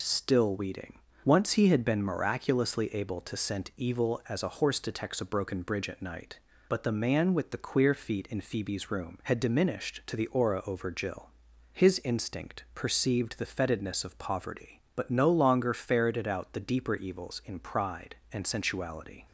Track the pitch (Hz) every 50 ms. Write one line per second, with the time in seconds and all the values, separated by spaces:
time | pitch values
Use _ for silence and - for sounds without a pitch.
0 | - - - - - - 135 123 113 104 95 95 101 95 92 - - - - -
1 | _ _ _ - - 127 147 180 208 - - 220 208 190 175 127 117 120 110 104
2 | 101 98 90 87 92 101 117 131 - - 131 123 117 107 - 117 110 - - 104
3 | 101 98 92 87 - - - - - - 107 98 90 - _ - 123 123 120 120
4 | 117 113 117 - - - 110 95 - 92 - - 156 143 131 - - 113 - -
5 | - - - - 104 - - 101 98 - 101 92 87 - 110 101 95 - - -
6 | 95 90 82 - - - - - _ _ _ - _ _ 120 - - 123 107 104
7 | 110 123 135 151 170 185 185 160 - - - - - - - 135 135 139 139 -
8 | - - 110 98 92 - 117 101 - - - 113 101 104 101 95 - - 107 95
9 | 85 82 87 - - - 127 117 131 117 117 143 180 170 104 98 - - - -
10 | - - - 110 113 - - 131 120 110 98 95 - 104 95 90 - 92 85 -
11 | - 92 - - - - _ - _ - - - - _ - - 180 190 185 -
12 | - 127 120 113 - - - 85 - - - - - - - - - 113 - -
13 | - 135 123 120 120 113 - - 110 - - - 131 127 123 101 101 - 107 -
14 | - 92 - - - - 98 92 - 90 85 - - - - _ _ _ _ -
15 | - - 123 123 135 165 175 165 143 131 127 127 120 123 117 - - - 127 117
16 | 117 117 113 117 104 107 98 92 - - - 117 98 - 123 127 123 - 107 -
17 | 92 92 87 90 87 90 - - - - 95 85 - - - 110 101 95 87 85
18 | 87 - - - _ - - 104 92 - - 110 90 - - 92 87 82 80 80
19 | - - - - - -